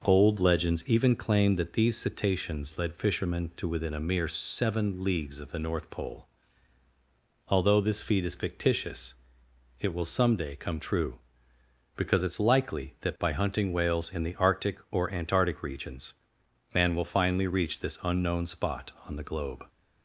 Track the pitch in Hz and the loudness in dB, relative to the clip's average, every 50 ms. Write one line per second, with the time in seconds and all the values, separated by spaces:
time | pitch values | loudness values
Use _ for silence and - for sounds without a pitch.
0 | - 98 95 95 101 107 107 101 92 90 87 80 85 87 85 82 - - 117 117 | 6 6 6 8 8 6 4 4 4 4 4 4 2 0 0 0 0 0 2 4
1 | 127 127 120 - - - 110 104 101 101 98 87 85 - - 110 110 120 113 - | 4 2 2 0 0 2 4 4 4 4 2 2 -2 -2 0 2 2 2 0 -2
2 | - 101 - - - 101 95 90 - - 80 73 71 71 - - 87 85 82 - | -4 -4 -4 -2 -2 0 0 -2 -4 -6 -6 -6 -6 -8 -4 -4 -4 -4 -4 -2
3 | - 107 87 - 95 90 87 85 85 85 - - - 85 82 80 80 80 76 76 | -2 -2 0 0 -2 -2 -2 -2 -4 -6 -6 -6 -4 -4 -2 -2 -2 -4 -4 -4
4 | 78 82 92 90 85 82 - - - - - - 127 113 104 110 104 101 92 90 | -2 -2 -2 -2 -2 -2 -4 -4 -2 -2 0 0 0 0 0 0 -2 -2 -2 -2
5 | 95 98 92 82 76 69 69 71 73 69 - 80 80 80 82 80 - _ - - | -2 0 0 0 -2 -6 -10 -12 -10 -8 -6 -4 -4 -2 -4 -4 -6 _ -10 -8
6 | 71 62 58 - - _ _ _ _ _ _ _ _ _ _ _ _ _ _ _ | -8 -8 -8 -12 -16 _ _ _ _ _ _ _ _ _ _ _ _ _ _ _
7 | _ _ _ _ _ _ _ _ _ - 98 95 90 101 104 107 95 107 104 - | _ _ _ _ _ _ _ _ _ 2 2 4 4 6 4 4 4 2 -2 -4
8 | - - 107 95 90 87 - - - 87 - - - 135 120 - - - - - | -2 0 0 0 0 -2 -4 -4 -6 -8 -6 0 0 0 0 0 -4 -8 -8 -8
9 | - - - _ _ _ _ _ _ _ _ _ _ _ _ _ - 98 80 87 | -10 -10 -14 _ _ _ _ _ _ _ _ _ _ _ _ _ -4 -4 -2 -2
10 | 85 - - - 123 120 117 87 80 73 69 - - - 82 80 - - 104 87 | -2 -2 2 2 4 4 4 0 -2 -6 -6 -6 -6 -4 -4 -4 -4 -2 0 0
11 | 80 69 64 - _ _ _ _ _ _ _ _ _ _ _ _ _ _ _ - | 0 -2 -4 -10 _ _ _ _ _ _ _ _ _ _ _ _ _ _ _ -4
12 | 95 - 107 90 87 87 - - 104 110 127 135 135 - - 73 67 69 - _ | 0 2 2 2 2 0 -2 0 4 4 4 4 2 -2 -6 -6 -6 -8 -14 _
13 | - 90 82 _ - 82 73 71 98 98 - 110 101 95 87 87 85 85 85 85 | -6 -6 -2 _ -2 0 0 0 0 0 0 0 0 0 0 0 2 2 2 0
14 | 82 - - 85 82 85 90 - 92 95 92 - - 104 92 - - _ - 92 | -2 -4 -4 -4 -4 -4 0 2 4 4 4 2 -2 -4 -4 -6 -12 _ -2 -2
15 | 90 - 98 87 82 - 98 95 92 87 82 - - 71 67 67 - - 65 64 | -2 -2 -2 -6 -2 0 2 2 2 2 -2 -4 -6 -8 -8 -8 -10 -10 -10 -10
16 | - - - _ _ _ _ _ _ _ _ _ _ _ - 90 87 87 85 85 | -12 -12 -14 _ _ _ _ _ _ _ _ _ _ _ 0 2 2 2 2 0
17 | 85 - - 101 90 92 90 92 95 92 87 95 87 80 - - - 90 - - | -2 0 2 2 2 4 2 2 0 0 0 0 0 0 -4 -6 -4 -6 -6 -4
18 | - 87 90 90 87 87 85 87 85 82 - - - 80 69 - - - - - | -2 0 0 2 0 0 0 0 -2 -4 -4 -2 -2 -2 -2 -6 -10 -16 -18 -18
19 | - - 76 76 76 - 80 78 71 67 64 60 - - _ _ _ _ _ _ | -12 -10 -8 -8 -6 -6 -4 -4 -4 -6 -8 -10 -16 -20 _ _ _ _ _ _